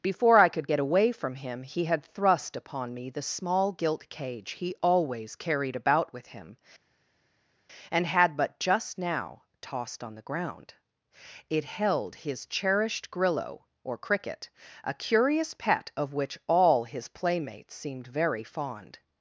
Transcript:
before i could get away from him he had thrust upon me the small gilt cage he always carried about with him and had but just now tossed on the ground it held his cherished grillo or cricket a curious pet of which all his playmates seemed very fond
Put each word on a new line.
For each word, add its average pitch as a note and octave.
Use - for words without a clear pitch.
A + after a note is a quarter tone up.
before A3+
i F3+
could D#3
get D3
away F3+
from C3
him C3
he E3
had D#3+
thrust F#3+
upon B2
me B2
the C#3
small F#3+
gilt D#3
cage B2
he F3+
always C#3
carried C#3
about C#3+
with B2
him G2
and F3
had E3
but -
just -
now E3
tossed B2
on A2
the G#2+
ground C#3+
it D#3
held D3+
his C3
cherished G3+
grillo F3
or B2
cricket -
a C#3
curious D4
pet -
of C#3+
which C#3
all E3
his A#2
playmates D#3+
seemed C3
very B2+
fond A#2